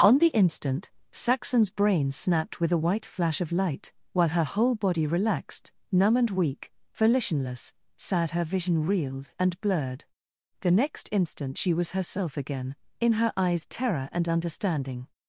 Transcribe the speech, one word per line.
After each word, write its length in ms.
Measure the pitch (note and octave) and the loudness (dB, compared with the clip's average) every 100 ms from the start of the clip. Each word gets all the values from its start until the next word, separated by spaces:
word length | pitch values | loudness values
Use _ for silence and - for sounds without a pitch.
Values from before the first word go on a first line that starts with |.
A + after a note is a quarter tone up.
On 160 | G3 C4+ | 6 6
the 120 | E4 | 4
instant 600 | - F3+ - C#3 C3 - - - | 4 2 2 -2 -4 -6 -20 -8
Saxon's 580 | - - B3+ - B3 G#3 | -2 0 0 2 2 0
brain 420 | - G#3 F3+ C#3 | 0 0 2 0
snapped 480 | - - E3+ D#3 - | 0 0 0 -2 -4
with 120 | E3 | 0
a 120 | E3+ | 0
white 220 | E3 G#3 | 0 -2
flash 380 | - - E3 D3+ | -6 -4 -2 -2
of 100 | D#3 | -2
light, 400 | E3+ F#3+ C#3 - _ - | -2 -2 -4 -10 _ -6
while 160 | F3+ E3 | 0 2
her 160 | E3+ D3+ | 2 0
whole 280 | G3+ B3 | 0 0
body 320 | A#3 G3 E3+ D3+ | 2 0 0 0
relaxed, 680 | E3+ A3 D#3 - - - _ _ | 0 0 -2 -4 -12 -12 _ _
numb 240 | F3+ G3+ A#3+ | 2 4 2
and 140 | A#3+ | 2
weak, 420 | F#3+ D#3+ - - _ - - | 0 0 -2 -14 _ -20 0
volitionless, 800 | A3 B3 - D3 C3 B2 - _ _ - | 2 2 0 -2 -2 -6 -10 _ _ -8
sad 320 | - F3+ E3 | -2 0 0
her 160 | E3+ D#3+ | -2 -2
vision 400 | F#3 F3+ E3 D#3 | -2 0 0 2
reeled 460 | G3+ C3+ C3+ C#3 - | 0 -2 -6 -10 -2
and 220 | F#3 F3 | -2 0
blurred. 460 | G#3 F3 C3 C3 - _ _ _ _ _ | -2 0 -2 -6 -12 _ _ _ _ _
The 100 | F3+ | 2
next 380 | F#3 D4 - - | 2 2 -4 -2
instant 460 | G#3 F3 - C3+ - | 0 0 -2 -6 -2
she 160 | F#3 | 0
was 180 | E3 F3 | 0 0
herself 460 | F#3+ F3+ G3 E3+ - | -2 -4 -4 -4 -4
again, 380 | C3+ C3+ B2+ C#3 - _ | -6 -6 -6 -8 -18 _
in 120 | A#3 | 0
her 200 | G#3+ A3+ - | 2 0 0
eyes 300 | F#3 E3+ - | 0 0 -4
terror 420 | - B3 D3 C3+ | -4 -2 -2 -2
and 160 | F3+ E3+ | -2 0
understanding. 840 | E3 E3+ - F#3+ D#3 C3 B2 B2 _ | 0 -2 -2 -2 -2 -4 -8 -10 _